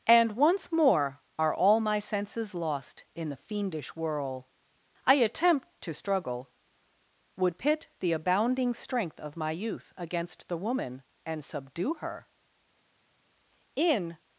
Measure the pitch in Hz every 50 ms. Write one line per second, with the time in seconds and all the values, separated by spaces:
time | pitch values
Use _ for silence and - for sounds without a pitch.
0 | _ - 233 233 233 220 208 220 277 320 370 381 - - 330 330 311 262 190 156
1 | 143 139 139 - _ _ _ - 156 156 117 - 175 196 214 226 220 214 208 208
2 | 208 - 220 202 208 202 - 233 226 196 190 175 170 160 147 135 - - - -
3 | - _ _ 170 165 151 143 - _ - 208 208 202 190 165 156 135 - - 165
4 | 165 160 151 147 143 135 131 127 131 _ _ _ _ _ _ _ _ _ _ _
5 | _ - 277 294 240 214 - - 320 359 330 269 - _ _ _ - 175 156 -
6 | - 202 196 190 170 127 123 123 139 _ _ _ _ _ _ _ _ _ _ _
7 | _ _ _ _ _ _ _ - 185 180 170 - - 285 311 311 - _ _ _
8 | - 170 165 160 160 180 180 196 220 247 254 262 254 247 233 - - - 262 247
9 | 196 156 - - - 151 147 165 156 156 160 175 208 226 185 127 - - _ -
10 | 175 160 180 170 170 175 - - - - 180 165 185 220 262 240 147 123 123 135
11 | _ _ _ _ _ 165 160 156 143 - - 143 135 131 _ 170 185 254 330 -
12 | - 120 101 - - _ _ _ _ _ _ _ _ _ _ _ _ _ _ _
13 | _ _ _ _ _ _ _ _ _ _ _ _ _ _ _ 269 330 359 285 208
14 | 175 165 170 _ _ _ _